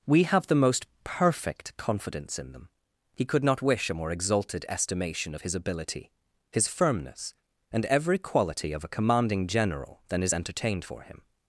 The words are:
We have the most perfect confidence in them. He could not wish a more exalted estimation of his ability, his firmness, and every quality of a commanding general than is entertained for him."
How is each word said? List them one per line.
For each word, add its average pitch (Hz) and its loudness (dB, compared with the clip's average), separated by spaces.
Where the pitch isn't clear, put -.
We 156 6
have 180 2
the 160 4
most 131 4
perfect - 0
confidence 80 -4
in 65 -12
them. 65 -16
He 139 -2
could 135 0
not 135 2
wish 131 2
a 98 -2
more 80 -2
exalted 90 0
estimation 87 -4
of 76 -8
his 90 -4
ability, 87 -6
his 107 2
firmness, 98 -2
and 113 0
every 156 2
quality 80 0
of 76 -6
a 80 -10
commanding 107 2
general 92 0
than 90 0
is 90 2
entertained 90 -2
for - -12
him." - -20